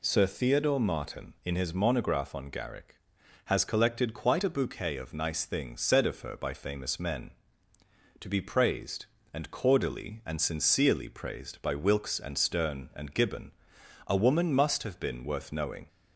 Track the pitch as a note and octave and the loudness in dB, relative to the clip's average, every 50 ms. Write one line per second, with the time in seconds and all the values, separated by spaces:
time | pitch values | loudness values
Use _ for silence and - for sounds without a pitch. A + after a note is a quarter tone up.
0 | - - - A2 G2 F#2 - - B2 B2+ C3+ D3 D3 D3+ C#3+ C3+ A#2 G2 E2 D2+ | -4 2 4 4 4 4 2 0 2 4 4 4 4 2 2 2 2 2 2 0
1 | D2 - - - - B1 - _ _ F2+ F2 F2+ F#2 E2 E2 F#2 G2+ A2+ B2+ B2+ | -2 -4 -8 -12 -12 -12 -16 _ _ -2 0 0 0 0 0 2 2 4 4 2
2 | G#2+ - D#2 C#2+ C#2 - - C#2 C2+ C#2+ - B1 A1+ A1+ G#1+ G#1 - _ - _ | 2 2 0 0 0 -4 -6 -8 -8 -6 -8 -8 -8 -8 -10 -12 -14 _ -20 _
3 | _ _ _ _ _ - - - _ - G2 G2 - - - A2 A2+ A#2 A#2 - | _ _ _ _ _ -20 -20 -20 _ 0 2 2 2 2 4 4 4 2 4 0
4 | B2+ A2+ A2+ - - B2 C3+ F3 - C3 - C#3 C3 B2 - - F#2+ E2 D2 C2 | -2 -2 -2 0 2 2 2 4 0 0 0 0 -2 -2 -2 -4 -4 -2 -2 -4
5 | B1+ - - D2+ D#2 E2 D#2+ - - - F#2+ E2 C#2 A#1+ A#1 - - - B2+ C3+ | -6 -8 -4 -2 -2 -2 -2 -4 -4 -2 -4 -4 -4 -4 -6 -4 0 4 4 4
6 | A#2+ F2 - - - A#1 G1+ - C#2 C2+ C2+ - - C#2+ C#2+ C#2 B1+ B1 - - | 4 2 -2 -4 -8 -10 -8 -6 -6 -6 -6 -6 -8 -8 -6 -6 -6 -6 -4 -2
7 | F2 F2 D2+ B1+ A1 G1+ - _ _ _ _ _ _ _ _ _ _ _ _ _ | -2 -2 -2 -4 -8 -12 -18 _ _ _ _ _ _ _ _ _ _ _ _ _
8 | _ _ _ _ - F2+ G2 G2 - - - B2+ B2+ G#2 D2 A1 G#1+ - - - | _ _ _ _ -6 -2 -2 -2 -2 0 2 4 4 4 2 -2 -6 -10 -12 -12
9 | - _ _ _ _ _ - D#2+ D#2+ - - - - B2+ C3+ C3 F#2+ D2 B1 G#1+ | -12 _ _ _ _ _ -8 -8 -8 -8 -8 2 4 6 6 6 4 0 -2 -4
10 | G#1 - - A2+ - - E2 D#2+ - - E2 D2+ - - - - C#3+ C#3+ G2 C#2 | -8 -10 -12 -10 -6 -6 -2 -2 -2 -2 -2 0 0 2 2 4 4 4 4 2
11 | A#1 A1+ - - - C2 G#1+ A#1 C2+ - - - - D2 C#2+ C#2+ D2+ G2 G#2+ G#2 | -2 -10 -10 -8 -8 -6 -6 -8 -10 -12 -14 -4 -4 -2 -2 2 4 4 4 4
12 | - - - - - - C#2+ - - - - E2+ E2 D#2 C#2+ C2+ C#2 - - - | 2 -4 -6 -6 -6 -6 -2 -2 -2 0 0 0 0 0 -2 -6 -10 -12 -10 -10
13 | D2 C#2+ - - - - - G1+ A1 - - _ _ _ - - - - - - | -10 -4 0 0 0 2 0 -8 -10 -14 -18 _ _ _ -20 -20 -20 -20 -20 -18
14 | - - G2 F#2+ G2+ B2 D3 E3 F3 E3+ C#3+ C3 C#3+ D3 - - - G#2+ E2+ - | -2 0 2 4 6 4 4 4 2 2 4 4 4 4 2 -4 -4 -6 -6 -4
15 | D#2 C#2 B1 B1 B1+ C#2+ D2 C#2 - - D#2 D2+ D2+ C2 G#1 G1+ - - _ _ | -4 -4 -4 -4 -4 -2 -2 -4 -4 -4 -4 -4 -2 -4 -4 -10 -12 -16 _ _
16 | _ _ _ | _ _ _